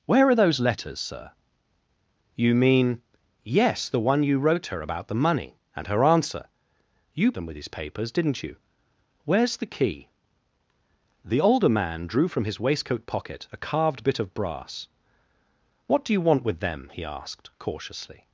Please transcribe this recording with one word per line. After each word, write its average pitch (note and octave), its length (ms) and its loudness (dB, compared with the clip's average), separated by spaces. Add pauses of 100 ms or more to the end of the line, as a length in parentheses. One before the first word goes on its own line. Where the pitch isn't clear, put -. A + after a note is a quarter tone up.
"Where C4 240 6
are B3+ 60 6
those F#3+ 240 4
letters, A#2 400 -2
sir?" B1+ 320 -12 (1040)
"You A#2+ 200 4
mean" B2+ 460 4 (420)
"Yes, F#3 440 0
the B2+ 120 -2
one C3+ 240 2
you C#3 160 2
wrote D#3+ 280 0
her F2 140 -6
about E2+ 280 -8
the G#2 60 -4
money, B2+ 440 -2 (160)
and - 100 -8
her G#2 180 2
answer. D#3 420 2 (680)
You A3 200 0
them F2 120 -6
with D#2+ 100 -10
his D2 120 -14
papers, F2 440 -8
didn't D#3+ 320 -2
you? - 140 -12 (680)
Where's A3+ 340 0
the - 80 -6
key?" E2+ 440 -4 (1120)
The A#2+ 180 0
older G#3 280 4
man E2+ 380 0
drew C3+ 200 2
from B2 160 -4
his G#2 160 -6
waistcoat B2+ 460 -2
pocket - 460 -8
a - 60 -14
carved D3 460 -2
bit B2+ 160 0
of G2 140 -6
brass. E2+ 540 -8 (1000)
"What C#4 160 2
do - 80 -4
you G3+ 80 4
want D#3 240 4
with F#2 160 -2
them?" D#2 320 -6
he E2+ 120 -10
asked, D2 540 -12
cautiously. - 760 -10